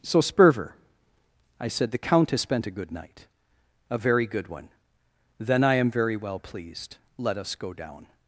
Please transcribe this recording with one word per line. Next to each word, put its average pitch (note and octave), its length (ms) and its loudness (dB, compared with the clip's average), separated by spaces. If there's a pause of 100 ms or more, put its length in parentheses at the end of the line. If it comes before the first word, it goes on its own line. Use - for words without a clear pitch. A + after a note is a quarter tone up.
"So, - 160 2
Sperver," D3 540 4 (840)
I A#2+ 80 -6
said, A2+ 240 -2
"the - 60 -4
count E3 340 4
has B2+ 100 -2
spent A#2 280 -4
a G2+ 40 -8
good F#2 200 -10
night?" E2 360 -16 (640)
"A A#2+ 60 -4
very A#2+ 300 2
good G2+ 200 -6
one." E2 220 -14 (680)
"Then B2+ 240 2
I C3+ 120 4
am B2 160 2
very A2+ 240 0
well G2 240 -8
pleased. - 580 -14 (200)
Let A2 200 -2
us F#2+ 180 -10
go F#2 180 -10
down." D#2+ 360 -14 (180)